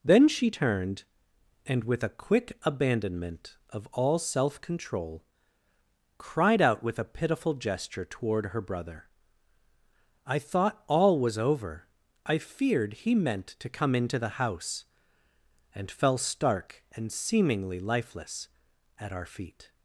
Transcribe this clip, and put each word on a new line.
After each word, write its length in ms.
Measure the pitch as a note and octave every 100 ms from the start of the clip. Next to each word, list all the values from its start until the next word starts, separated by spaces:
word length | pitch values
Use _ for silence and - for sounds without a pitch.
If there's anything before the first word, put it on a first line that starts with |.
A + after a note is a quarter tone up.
Then 240 | C3 G#3 D4+
she 220 | - A#3
turned, 560 | - C3 G2 F#2 G2 - _ _ _ _ _ -
and 160 | B2+
with 200 | A2 A#2+
a 60 | G#2+
quick 480 | - - A3 A#3+ -
abandonment 920 | D#3 C3+ C3+ A#2 G2+ F2+ F2 E2 - - _
of 180 | A2 A2
all 260 | - C3 E3+
self 420 | - C3+ C#3+ -
control, 640 | - E3+ - G2 E2 D#2+ _ _ _ _ _ _ _ _ _ _
cried 420 | - - F#3+ A3
out 220 | C#3+ G#2+
with 160 | A#2 A2+
a 60 |
pitiful 500 | A2+ - D#3+ D#3+ E3
gesture 500 | C#3 G#2+ F#2+ - -
toward 420 | F2+ - A2+ A2 G2+
her 140 | A2+
brother, 480 | F#2+ F#2 E2+ D#2+ - _ _ _ _ _ _ _ _ _ _ _ -
"I 120 | D3
thought 460 | - F#3 G3+ - -
all 320 | D3+ G3 D#3+
was 200 | A#2+ G#2+
over; 500 | B2 D3 G2 D#2 _ _ _ _ -
I 120 | D#3
feared 540 | - - C4+ E3+ G#2
he 220 | A2+ A3+
meant 420 | A#3+ D3+ G2+ - -
to 120 | B2
come 240 | - D3
into 240 | B2+ A#2+ C3
the 180 | A2+ -
house," 440 | B2 F2 - - - _ _ _ _ _ _ _ _
and 160 | - F#2+
fell 280 | - C#3 B2+
stark 680 | - - C#3+ G2 - - _
and 200 | - A2+
seemingly 680 | - - A3 F3 G#2 F#2+ F2+
lifeless 680 | G2 A#2+ A2+ F2 D#2+ - - _ _ _ _ -
at 120 | G#2
our 140 | F#2 F2+
feet. 440 | - F2 _ - _